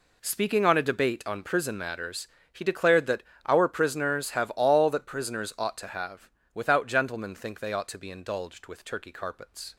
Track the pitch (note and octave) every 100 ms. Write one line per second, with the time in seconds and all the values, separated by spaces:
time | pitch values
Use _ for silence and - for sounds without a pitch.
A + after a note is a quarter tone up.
0 | _ _ - - G3+ G#3+ F#3+ D#3+ C#3 B2
1 | C3+ A#2 - G2+ F#2+ F3 C#3+ G#2 E2+ E2+
2 | E2+ F2+ - _ _ - F3+ F#3 E3+ E3+
3 | C3 A#2+ _ _ - D3+ F3 - D#3 D3
4 | C#3+ C#3+ C3+ B2 A#2 - B2+ D3 D#3 C#3+
5 | - C3+ A#2+ A#2 G#2 - A2 - G2 F#2+
6 | F2+ F#2+ _ _ _ G#2+ A#2 C#3+ A#2+ C3
7 | C3 A#2 G#2 F#2 A2 G#2 G#2+ G2+ G2 G2
8 | F#2+ F#2 F2+ G2+ F2+ - - E2+ - G#2+
9 | F#2 - F#2 - - - -